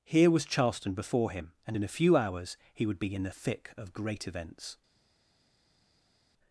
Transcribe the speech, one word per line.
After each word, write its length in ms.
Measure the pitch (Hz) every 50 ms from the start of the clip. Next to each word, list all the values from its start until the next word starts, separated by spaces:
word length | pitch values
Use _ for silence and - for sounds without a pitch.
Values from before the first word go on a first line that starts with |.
| _
Here 280 | - - 160 170 175
was 140 | 165 160 147
Charleston 480 | - - - 127 120 107 - - 101 92
before 380 | 101 101 - - 123 113 101
him 220 | 98 92 80 82 _ _ _
and 100 | - 113
in 80 | 104
a 60 | 104 98
few 280 | - - 165 180 170
hours 400 | 143 110 98 92 87 90 - - _ _ _
he 140 | _ - 117
would 140 | 107 101 -
be 140 | 107 95 101
in 100 | 98 95
the 60 | 95
thick 440 | - - - - 110 - _ - -
of 180 | - 110 92 _
great 320 | - 104 110 107 101 -
events. 500 | 95 82 87 82 87 - - - - - _ _ _ _ _ _ _ _ _ _ _ _ _ _ _ _ _ _ _ _ _ _ _ _ _ _ _ _ _ _ _ _ _ _ _